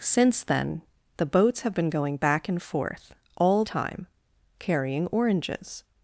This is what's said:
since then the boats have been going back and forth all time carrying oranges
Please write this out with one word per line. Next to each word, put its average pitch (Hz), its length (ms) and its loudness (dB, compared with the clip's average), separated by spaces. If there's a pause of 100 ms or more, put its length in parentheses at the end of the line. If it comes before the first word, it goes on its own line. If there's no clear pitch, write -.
since 247 400 4
then 143 380 -2 (360)
the 160 100 0
boats 208 340 4
have 214 140 -4
been 165 160 0
going 143 260 -2
back 151 320 0
and 180 100 -2
forth - 540 -6 (240)
all 196 260 4
time - 420 -6 (540)
carrying 143 480 0
oranges - 760 -2 (200)